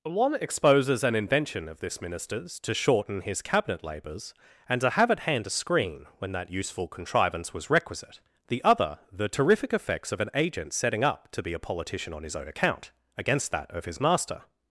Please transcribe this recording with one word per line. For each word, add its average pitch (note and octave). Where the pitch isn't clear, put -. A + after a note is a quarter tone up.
One G#3+
exposes C#3
an B2
invention G#2+
of D#2+
this -
minister's F2+
to -
shorten G#2
his G2
cabinet D3
labours, D#2
and B2+
to B2+
have A#3
at A3
hand C#3+
a -
screen, F2
when F#2+
that F2+
useful F#2
contrivance F2
was E2
requisite; -
the B2
other, F#2
the G#2
terrific G3
effects -
of G#2
an G#2+
agent C#3
setting A2+
up C#3
to F2+
be E2+
a E2
politician F2
on D#2
his D#2
own D2
account, -
against A#2+
that D2+
of E2+
his E2+
master. E3